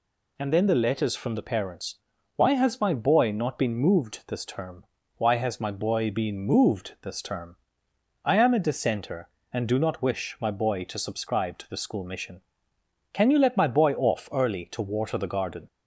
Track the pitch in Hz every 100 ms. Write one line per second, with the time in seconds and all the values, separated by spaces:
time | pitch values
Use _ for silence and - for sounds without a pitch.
0 | _ _ _ _ 139 160 202 139 117 135
1 | 131 - 120 110 - 113 98 85 - -
2 | _ _ _ - 262 269 254 - 202 135
3 | 110 156 117 104 120 - 127 117 147 196
4 | 110 - - 104 - - 92 87 _ _
5 | _ _ 117 120 117 - 107 101 107 113
6 | 113 101 110 98 98 214 240 98 - -
7 | 98 - - 92 87 - _ _ _ _
8 | _ _ - 190 247 240 160 139 - 107
9 | - 85 85 _ _ 127 117 131 160 -
10 | 131 117 - - 113 101 110 98 92 107
11 | - - - 113 92 87 - - - 104
12 | 90 92 - 92 _ _ _ _ _ _
13 | _ - 226 294 262 254 151 120 156 123
14 | 127 - - 135 127 95 85 - 101 107
15 | 107 107 92 98 92 - 117 _